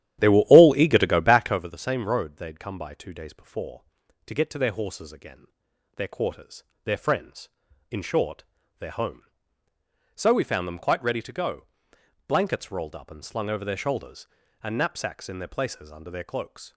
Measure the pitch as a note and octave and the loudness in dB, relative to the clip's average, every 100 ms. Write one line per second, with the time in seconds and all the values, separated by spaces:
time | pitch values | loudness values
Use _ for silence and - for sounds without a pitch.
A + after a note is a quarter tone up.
0 | _ - G#2+ G2+ - D3+ E3 C#3 D#3 A2 | _ 2 6 6 12 12 12 8 4 4
1 | F#2 F2 E2 A#2 - G2 E2+ E2 - C3 | 4 2 6 4 4 -4 -4 -10 -6 -6
2 | G2+ A#2+ D#2+ D2+ E2 D#2+ G#2 F#2+ D2+ E2+ | -4 -4 -6 -10 -14 -12 -12 -12 -12 -14
3 | - E2+ D#2 - - A2+ E2 A#1+ _ _ | -16 -14 -16 -18 -12 -10 -10 -14 _ _
4 | _ _ - A#2 D#3 C#3+ B2+ G2+ G2+ - | _ _ -10 -4 -4 -2 -4 -4 -8 -8
5 | D#2 D2 D2+ B1+ B1 _ _ _ _ - | -16 -18 -20 -20 -20 _ _ _ _ -10
6 | G2 - G#2 E2+ - - _ _ - G2+ | -10 -4 -4 -4 -20 -20 _ _ -6 -4
7 | - A#2 D#2+ - - _ _ _ _ G#2+ | -2 -4 -6 -20 -20 _ _ _ _ -10
8 | F2 E3 D#2+ D2+ _ _ _ _ E2 - | -4 -2 -2 -8 _ _ _ _ -12 -8
9 | G#2+ B1+ _ _ _ _ _ _ _ _ | -8 -10 _ _ _ _ _ _ _ _
10 | _ - A3 A#3+ D3 G2+ F2 F2 - F3 | _ -2 0 0 0 -2 -4 -6 -4 -2
11 | A#2+ A#2 - A#2+ E3+ C#2+ _ _ _ _ | -2 -4 -8 -8 -8 -8 _ _ _ _
12 | _ _ - D3+ G3+ A2+ - F#2+ D#2+ D2+ | _ _ -2 -2 0 -4 -6 -8 -8 -12
13 | - D#2 - A2+ G#2 G#2+ G2+ G2 C#3+ B2 | -16 -18 -10 -6 -4 -4 -4 -4 -4 -6
14 | B1+ C2+ - _ _ _ A2 A2+ E3+ - | -8 -20 -20 _ _ _ -8 -4 -6 -6
15 | G2+ - - F#2 F2+ - C3 - D2+ D#2 | -10 -10 -14 -12 -10 -6 -6 -8 -18 -16
16 | E2 F2 F2 C3 F#2 - - | -12 -12 -8 -8 -10 -16 -20